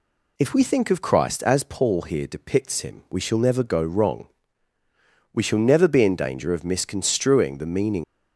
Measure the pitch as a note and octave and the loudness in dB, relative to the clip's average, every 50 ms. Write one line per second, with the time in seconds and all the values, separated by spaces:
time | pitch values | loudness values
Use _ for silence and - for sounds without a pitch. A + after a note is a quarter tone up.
0 | _ _ _ _ _ _ _ _ C#3+ - - C4+ B3+ - - C4+ A#3 - F#3+ D#3+ | _ _ _ _ _ _ _ _ -4 0 2 0 2 2 0 -2 0 0 -2 -4
1 | - - - E2+ C2+ B1 - - - A#2 C3 C#3+ - _ - - C3 A#2+ F#2+ E2+ | 0 2 2 2 2 0 -4 -2 0 2 2 2 0 _ -4 -2 0 0 0 -2
2 | - - E2 D2+ C#2+ C#2+ - - _ - - C3+ - - - - - - G1+ - | -2 -4 -6 -6 -6 -6 -10 -14 _ -2 -2 -2 0 -2 -8 -8 -8 -10 -14 -16
3 | _ _ - F#2 - - A2+ A2 A#2 B2+ B2 B2+ B2 A#2 - E2 E2 E2 E2+ G#2 | _ _ -6 -6 -4 -2 -2 2 2 2 2 0 -2 -2 -2 -2 -2 -2 0 0
4 | G#2+ F#2 B1 A1 - _ _ _ _ _ _ _ _ _ _ _ _ _ _ _ | 0 0 0 -6 -12 _ _ _ _ _ _ _ _ _ _ _ _ _ _ _
5 | _ _ _ _ _ _ _ A#2 G#2+ - A#2 G#2+ A2 A#2+ D3 D#3+ F#3 E3 C#3+ C3+ | _ _ _ _ _ _ _ -4 -2 0 0 2 4 4 6 6 6 4 6 4
6 | A2 G2 F#2 D#2+ C#2 C2+ C2 C2 C2 D#2 F2 E2 - F2 F#2 F#2 - - - G2 | 4 4 2 0 -4 -6 -4 -6 -4 -4 -4 -4 -2 -4 -4 -4 -4 -6 -6 -4
7 | F2+ - - - - C3 C#3 B2+ F#2 C2+ C#2 C#2 D2+ E2 E2+ F#2+ G#2 A2 G#2 F2 | -2 -2 -2 0 2 2 4 4 2 0 -2 -8 -8 -4 -2 -2 -2 -2 -2 -4
8 | D2+ _ _ _ _ _ _ | -6 _ _ _ _ _ _